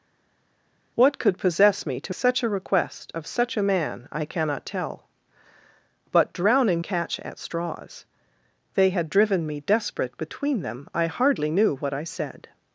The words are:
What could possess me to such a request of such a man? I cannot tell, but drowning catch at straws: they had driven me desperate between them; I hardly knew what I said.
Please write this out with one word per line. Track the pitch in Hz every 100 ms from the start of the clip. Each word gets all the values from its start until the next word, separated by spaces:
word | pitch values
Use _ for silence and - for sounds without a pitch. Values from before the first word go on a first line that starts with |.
| _ _ _ _ _ _ _ _ _
What | - 254 -
could | 220 180
possess | 190 165 208 - 160
me | 131
to | -
such | 175 247 247
a | 226
request | 196 - 185 - - -
of | 165 151
such | - 240 220
a |
man? | 196 190 139 107 127
I | 156 151
cannot | 175 156 143 -
tell, | 190 151 - _ _ _ _ _ - _ _ _ _ _
but | 175 -
drowning | - 190 262 233 170
catch | 170 180 170 -
at | - -
straws: | - 170 170 87 - - - _ _ _ _ _ _
they | - 190
had | 180 165
driven | 196 208 190 156
me | 147
desperate | - 220 - - 127 -
between | 160 - 285 247
them; | 127 120 139
I | 165 165
hardly | - 269 196 151
knew | 165 214 135
what | 143
I | 139
said. | 165 - 143 - - _ _